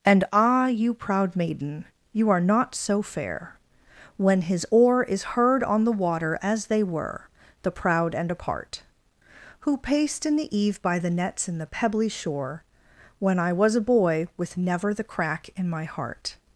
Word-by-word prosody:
And 200 -1 +8
ah, 245 +5 +6
you 240 -1 +1
proud 195 -4 -1
maiden, 155 -1 -4 0.3
you 220 -1 +2
are 185 -3 +4
not 215 +8 +2
so 205 -1 0
fair - - -8 0.7
when 195 -1 +4
his 175 -1 -2
oar 245 +2 +6
Is 195 0 -3
heard 245 +1 +3
on 220 -1 +2
the 235 - +3
water, 165 -5 -1
as 210 +1 -1
they 215 -1 +2
were, 170 -6 -5 0.3
the - - -1
proud 165 -3 0
and 170 +2 -2
apart, 175 - -7 0.8
Who 290 -2 0
paced 295 +3 -1
in 300 - +2
the 305 -9 -2
eve 205 -1 0
by 180 -2 0
the 175 0 -2
nets 175 +3 -2
in 170 -3 -5
the 155 - -8
pebbly 220 +3 0
shore, 150 -6 -6 0.6
When 190 -2 +2
I 175 +1 +1
was 215 +5 +4
a 240 - +3
boy 180 -9 +3
with 175 0 -6
never 180 +3 -1
the 220 - -5
crack 160 -6 -4
in 185 -2 -3
my 160 -1 -5
heart. 165 - -8
195 Hz, 180 wpm, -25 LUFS, 175-225 Hz, 0.8 s, And